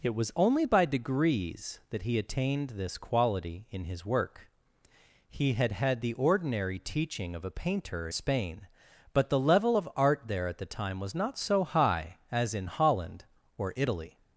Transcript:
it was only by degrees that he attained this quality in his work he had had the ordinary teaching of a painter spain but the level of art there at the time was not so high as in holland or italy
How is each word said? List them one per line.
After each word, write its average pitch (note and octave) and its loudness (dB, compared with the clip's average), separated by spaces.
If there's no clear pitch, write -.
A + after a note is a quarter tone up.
it A#2+ 0
was A2+ 0
only C4 4
by G3+ 6
degrees C3 0
that G#2 -4
he A#2 0
attained C3+ -2
this G2 -6
quality G2 0
in F#2 -6
his E2+ -8
work G#2+ -4
he C#3 0
had A#2 2
had B2 0
the A#2 -2
ordinary B2+ 0
teaching G#2 -4
of E2+ -8
a F#2 -4
painter G2 -4
spain F#2+ -4
but C#3 2
the C3+ 4
level G3+ 4
of F#3 0
art C#3+ 2
there F#2 0
at F2 -4
the F#2+ -6
time F#2+ -6
was G2 -6
not G#3 -4
so G3 2
high F#2 2
as A#2+ 0
in F#2+ -2
holland F2+ 0
or F#2+ -4
italy F#2+ -4